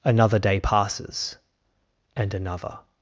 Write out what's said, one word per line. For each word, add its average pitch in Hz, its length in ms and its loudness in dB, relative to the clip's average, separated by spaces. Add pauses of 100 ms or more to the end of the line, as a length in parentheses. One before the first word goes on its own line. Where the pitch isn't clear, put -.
Another 113 360 4
day 98 200 2
passes, - 800 -2 (800)
and 101 160 -2
another. 92 480 -8 (220)